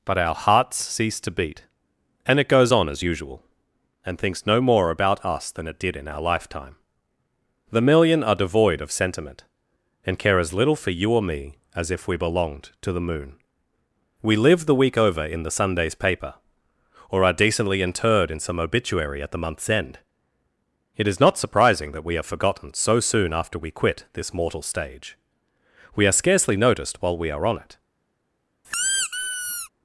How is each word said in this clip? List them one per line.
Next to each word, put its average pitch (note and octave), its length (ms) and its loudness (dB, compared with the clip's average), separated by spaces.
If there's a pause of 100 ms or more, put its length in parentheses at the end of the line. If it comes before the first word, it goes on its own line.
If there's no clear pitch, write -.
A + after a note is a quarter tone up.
But F#2+ 120 0
our E2 180 0
hearts A2 420 4
cease - 440 -4
to G2+ 100 -8
beat, E2+ 320 -6 (640)
and C3+ 140 4
it C#3 100 0
goes C3 240 6
on G2 160 4
as D2 160 -8
usual, D2+ 420 -6 (640)
and F2 120 -8
thinks G2 280 -4
no G#2+ 160 4
more A2 280 4
about G2 360 0
us E2 240 -4
than D#2+ 160 -12
it D#2 140 -12
did F2+ 160 -4
in D2 120 -12
our D2+ 140 -10
lifetime. D#2+ 540 -4 (960)
The A2+ 100 2
million D#3+ 400 6
are G#2+ 140 2
devoid F#2+ 440 2
of - 120 -8
sentiment, D#2+ 520 -6 (600)
and F#2 140 -4
care G2 200 2
as E2 160 0
little C#3 220 0
for - 160 -6
you F#2 180 -2
or A#2 120 2
me C#2+ 360 -6 (160)
as E2+ 160 -4
if F2 160 -4
we F#2 100 -2
belonged E2 540 -4 (120)
to G2 100 -4
the F2 80 -4
moon. D2+ 340 -6 (880)
We A2 140 2
live D#3 300 4
the D3 100 4
week C3 220 2
over F#2 260 2
in E2 180 -6
the D#2 100 -6
Sunday's F2 440 0
paper, F#2 400 -4 (720)
or F#2+ 140 2
are F2+ 100 4
decently G2+ 480 2
interred F#2 480 2
in D#2 100 -8
some F2 200 -6
obituary D#2+ 640 -4
at C#2+ 100 -10
the - 60 -8
month's E2 320 -8
end! G2 280 -2 (1000)
It G#2 120 0
is G2 120 -2
not D#3+ 180 6
surprising F#2+ 540 2
that D#2 120 -10
we E2+ 140 -2
are D#2 60 -4
forgotten F2+ 500 -4
so A2+ 260 2
soon G2+ 320 0
after E2 260 -6
we D#2+ 120 -8
quit - 440 -2
this - 200 -10
mortal E2 280 -4
stage; - 560 -10 (800)
we G#2 100 4
are F#2+ 120 4
scarcely F3 380 2
noticed G2+ 460 0
while F2 160 0
we E2 140 -2
are D2+ 160 -2
on A2+ 100 -2
it. - 200 -20 (2000)